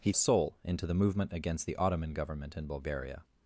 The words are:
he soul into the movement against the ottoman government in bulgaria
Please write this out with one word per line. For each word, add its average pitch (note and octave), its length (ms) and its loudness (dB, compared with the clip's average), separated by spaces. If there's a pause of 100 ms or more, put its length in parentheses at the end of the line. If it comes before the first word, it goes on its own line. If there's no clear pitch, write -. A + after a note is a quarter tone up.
he G#2 120 4
soul F#2+ 500 4
into F2+ 220 -2
the E2+ 80 -2
movement G2 400 2
against E2 320 -2
the - 100 -4
ottoman E2 380 0
government D2+ 420 -6
in D2+ 120 -6
bulgaria C2+ 560 -6 (220)